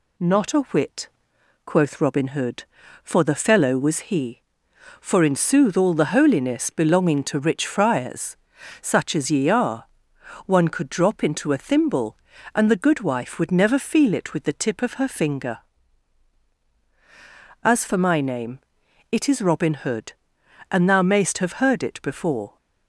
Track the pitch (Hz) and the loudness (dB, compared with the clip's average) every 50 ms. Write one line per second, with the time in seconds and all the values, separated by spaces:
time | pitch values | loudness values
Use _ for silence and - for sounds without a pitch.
0 | _ _ _ _ 175 170 185 208 196 - - 302 262 - - 160 - - _ - | _ _ _ _ 0 2 2 2 0 0 -2 -2 -2 2 0 -2 -2 -2 _ -16
1 | - _ _ _ _ _ _ _ _ _ _ _ _ - - 160 151 135 - - | -18 _ _ _ _ _ _ _ _ _ _ _ _ -2 0 0 0 0 0 -2
2 | 156 135 - 147 131 131 135 147 127 120 120 - - _ _ _ - - - - | -2 0 0 -2 -4 -2 -4 -4 -4 -4 -6 -10 -18 _ _ _ -20 -20 -20 -20
3 | _ - - 190 151 - 190 - - - 220 208 147 127 131 131 135 151 160 - | _ -2 0 2 2 2 -2 -2 2 2 4 4 4 2 0 0 0 -2 -2 -4
4 | - - 208 160 131 117 123 _ _ _ _ _ _ _ _ _ - - - _ | -6 -4 -4 -4 -4 -6 -10 _ _ _ _ _ _ _ _ _ -20 -20 -20 _
5 | _ - - 190 160 147 139 - - - - 285 285 214 170 190 185 185 170 151 | _ 0 2 2 4 2 2 -2 -2 2 4 4 4 4 4 2 2 2 2 2
6 | 156 139 170 254 311 311 233 147 127 127 120 113 - - _ - 160 156 170 185 | 0 2 4 4 4 4 4 2 0 -4 -6 -6 -8 -8 _ 0 2 4 4 4
7 | 185 170 151 143 135 - - 147 131 165 - - - - - - 202 226 220 143 | 2 2 0 0 -2 -4 -6 -2 -2 -2 -2 -2 -6 -6 0 0 2 2 2 -2
8 | 127 123 - - - - - _ _ _ _ _ - - - - - - - 196 | -4 -8 -10 -10 -12 -12 -14 _ _ _ _ _ -20 -20 -20 -14 -6 0 0 0
9 | - - - 165 131 - 156 135 135 151 208 247 220 127 110 113 - _ _ _ | 0 0 -4 -4 -2 0 0 2 2 2 2 2 0 -2 -4 -8 -12 _ _ _
10 | _ _ _ _ _ - - - - - 190 180 170 160 - - - - - - | _ _ _ _ _ -20 -20 -18 -4 2 2 2 2 2 -2 -6 -8 -8 -2 0
11 | 170 202 226 - - 156 151 - - 151 139 135 - - 277 302 330 294 190 135 | 0 0 0 0 -4 -4 -4 -4 -2 -2 -4 -4 -2 0 2 2 2 2 0 -2
12 | 113 110 - _ _ _ _ - - - _ 214 214 214 233 185 - 285 311 - | -4 -4 -8 _ _ _ _ -20 -20 -6 _ 0 2 2 2 2 2 2 2 2
13 | 220 160 131 127 120 - - - 170 - 180 175 196 214 262 269 - - - 320 | 0 -2 -2 -2 -6 -8 -6 -6 -4 0 2 2 2 2 2 -2 -4 0 2 4
14 | 294 226 170 - - - - 156 _ - 147 _ - 220 202 - 240 240 - - | 4 4 2 -2 -4 -6 -8 -4 _ -4 -4 _ -4 -4 -4 -4 -6 -6 -4 -4
15 | 269 254 - - 165 147 143 135 139 123 110 - _ _ _ _ _ _ _ _ | -6 -6 -2 -4 -2 -2 -2 -4 -6 -8 -10 -10 _ _ _ _ _ _ _ _
16 | _ _ _ _ _ _ _ _ _ _ _ _ _ _ _ _ _ _ _ _ | _ _ _ _ _ _ _ _ _ _ _ _ _ _ _ _ _ _ _ _
17 | _ _ - - - - - - - - - _ _ 220 240 233 - - 214 185 | _ _ -20 -20 -20 -20 -20 -20 -20 -20 -20 _ _ 0 2 2 0 -2 -2 0
18 | 185 180 170 151 139 131 127 123 117 113 127 - _ _ _ _ _ _ _ _ | 2 2 2 0 0 -2 -4 -6 -8 -10 -12 -14 _ _ _ _ _ _ _ _
19 | _ _ - 233 - - 277 - 202 180 160 - 175 160 151 135 - 139 120 110 | _ _ -4 -2 0 0 -2 0 0 0 0 2 0 -2 -2 -2 -4 -6 -6 -6
20 | - - - _ _ _ _ _ _ _ _ - - _ - 175 175 190 196 190 | -8 -12 -20 _ _ _ _ _ _ _ _ -20 -10 _ 0 2 4 4 4 4
21 | 185 180 202 202 190 - - - 185 175 - - 262 269 247 185 135 - _ - | 4 4 2 2 2 0 -2 -4 -6 -6 -2 0 0 0 0 0 -4 -8 _ -8
22 | - 143 - - - 175 139 113 104 98 _ _ _ _ _ _ _ | -10 -10 -8 -4 -4 -4 -4 -4 -6 -10 _ _ _ _ _ _ _